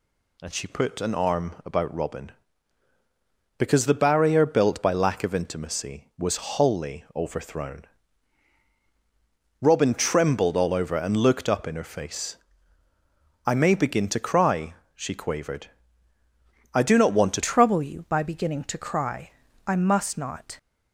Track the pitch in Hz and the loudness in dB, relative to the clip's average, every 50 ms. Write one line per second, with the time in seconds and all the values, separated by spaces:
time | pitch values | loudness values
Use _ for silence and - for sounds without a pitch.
0 | _ _ _ _ _ _ _ _ 85 85 - - - - - - 135 131 - - | _ _ _ _ _ _ _ _ -16 -12 -10 -10 -10 -10 -4 -4 -4 -4 -2 -6
1 | 98 113 104 87 92 90 87 85 87 85 85 - _ 82 - 90 85 - - 82 | -6 -4 -2 0 0 0 0 -2 -4 -6 -10 -12 _ -2 -2 -2 -2 0 -4 -4
2 | 76 73 - 69 69 69 - _ _ _ _ _ _ _ _ _ _ _ _ _ | -4 -4 -6 -10 -14 -14 -20 _ _ _ _ _ _ _ _ _ _ _ _ _
3 | _ _ _ _ _ _ _ _ _ _ _ _ 127 - - 139 117 131 143 143 | _ _ _ _ _ _ _ _ _ _ _ _ 2 2 2 2 4 2 2 2
4 | 143 143 147 156 160 156 156 156 156 151 - 113 101 104 - - - 95 90 92 | 4 2 4 4 2 4 4 4 2 4 4 2 4 4 2 2 0 0 2 2
5 | 95 95 92 - - 92 95 92 87 - - 78 78 78 - - - 69 69 71 | 2 0 0 -2 -4 -2 -2 -4 -4 -6 -8 -12 -10 -8 -8 -8 -8 -10 -14 -16
6 | _ _ _ - 85 90 - - - - - - 143 135 110 87 78 71 69 78 | _ _ _ -4 -4 -4 -4 -4 -8 -8 0 2 2 2 2 -2 -4 -8 -10 -12
7 | - _ - 76 85 80 - 95 - - - 80 73 67 69 73 - _ _ _ | -16 _ -6 -6 -6 -6 -6 -10 -10 -8 -8 -8 -8 -8 -10 -16 -20 _ _ _
8 | _ _ _ _ _ _ _ _ _ _ _ _ _ _ _ _ _ _ _ _ | _ _ _ _ _ _ _ _ _ _ _ _ _ _ _ _ _ _ _ _
9 | _ _ _ _ _ _ _ _ _ _ _ _ 127 143 165 - 151 131 113 - | _ _ _ _ _ _ _ _ _ _ _ _ 4 4 6 6 4 2 2 0
10 | - - - 175 165 160 135 104 98 87 82 90 90 87 90 90 92 80 85 80 | -2 2 2 4 4 4 2 2 2 2 2 2 2 2 2 0 0 0 -2 -2
11 | 82 95 104 107 113 131 131 - - - 107 - - 82 78 82 80 - - - | 0 0 0 4 4 4 4 2 0 -2 -2 -2 -2 -8 -8 -8 -10 -10 -12 -12
12 | 73 73 - - - - - _ _ _ _ _ _ _ _ _ _ _ _ _ | -12 -10 -10 -10 -10 -12 -14 _ _ _ _ _ _ _ _ _ _ _ _ _
13 | _ _ _ _ _ _ _ _ _ 120 123 131 151 180 196 190 156 131 - 110 | _ _ _ _ _ _ _ _ _ -2 0 2 4 2 4 2 0 0 0 -2
14 | 101 101 - - - - - 175 185 151 98 82 78 85 - _ _ _ _ - | -2 0 -4 -4 -4 0 2 2 4 4 2 -2 -4 -10 -14 _ _ _ _ -12
15 | - - 95 - - 92 78 76 73 - 69 71 - - _ _ _ _ _ _ | -10 -10 -10 -6 -6 -6 -6 -4 -6 -8 -10 -10 -10 -18 _ _ _ _ _ _
16 | _ _ _ _ _ _ _ _ _ _ _ _ _ _ - 127 123 - 220 233 | _ _ _ _ _ _ _ _ _ _ _ _ _ _ 0 0 4 4 6 4
17 | 226 139 98 104 104 95 - - - - - 247 240 233 214 165 143 143 156 165 | 4 4 4 4 4 4 2 -4 -4 0 4 4 6 6 4 -2 -2 -4 -10 -14
18 | 165 _ 160 156 156 156 165 156 - 160 151 139 147 - - 160 - - - 156 | -6 _ -2 -2 -2 -4 -6 -4 -4 -4 -4 -4 -6 -8 -10 -10 -10 -6 -4 -4
19 | 139 120 123 127 - - _ _ _ _ _ _ _ - 190 180 180 190 202 196 | -4 -4 -6 -10 -14 -18 _ _ _ _ _ _ _ -2 0 2 4 4 2 2
20 | - - - 160 143 127 - - - - - - _ _ _ _ _ _ | 0 -4 -6 -6 -8 -8 -10 -12 -14 -18 -20 -20 _ _ _ _ _ _